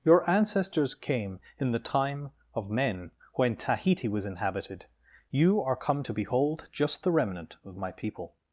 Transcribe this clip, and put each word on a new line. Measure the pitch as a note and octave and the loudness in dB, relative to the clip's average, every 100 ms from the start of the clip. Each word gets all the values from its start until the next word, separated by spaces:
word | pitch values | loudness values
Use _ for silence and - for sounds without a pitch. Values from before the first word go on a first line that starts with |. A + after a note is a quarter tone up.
Your | D#3 E3+ - | 6 6 6
ancestors | G3 G#3+ - - D#3+ C#3 | 2 4 0 0 0 0
came | - - B2+ G2 F#2+ - - | -2 -2 -2 -2 -8 -16 -4
in | C3 | 0
the | A#2 | 0
time | - C#3 C#3 C#3+ C#3 _ _ | 0 0 0 -4 -10 _ _
of | - G2+ | -6 -2
men, | A2 C3+ F#2 F2 _ - | 0 0 -2 -8 _ -10
when | - B2 | 0 0
Tahiti | A2 - A#2 F3+ F3+ A2+ | 0 -2 0 2 2 0
was | G#2 | -2
inhabited: | G2 F2+ G2+ F#2+ - F#2 - _ _ - _ | -4 -2 -2 -2 -6 -12 -14 _ _ -20 _
you | C3+ E3+ G#3 | 2 4 4
are | C3 | 0
come | B2+ - C#3+ | -2 0 -2
to | C3 | -2
behold | G#2+ G2+ B2+ D3 D#3+ - | -4 0 2 0 -2 -10
just | - D3 - | -2 -2 0
the | F#3 | 0
remnant | D#3+ A2+ F2+ G2+ - | 2 0 -4 -10 -14
of | G2 | -14
my | F#2 F#2+ | -6 -8
people." | - G#2+ - F2+ _ _ | -4 -8 -6 -14 _ _